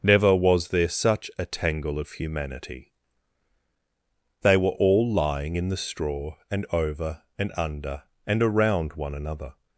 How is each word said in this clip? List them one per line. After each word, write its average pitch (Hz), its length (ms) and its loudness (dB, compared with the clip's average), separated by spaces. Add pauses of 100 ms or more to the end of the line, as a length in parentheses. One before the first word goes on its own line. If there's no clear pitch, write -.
Never 101 300 6
was 90 360 4
there 85 200 2
such - 480 -2
a 90 80 -6
tangle 76 540 -4
of 76 140 -8
humanity. 71 800 -8 (1500)
They 98 160 6
were 92 200 2
all 107 360 4
lying 76 440 0
in 87 120 -2
the 95 100 -2
straw, 73 600 -6 (120)
and 101 220 -4
over, 80 520 -2 (140)
and 101 200 -4
under, 73 460 -6 (220)
and 110 160 0
around 107 520 2
one 73 200 -6
another. 76 420 -8 (240)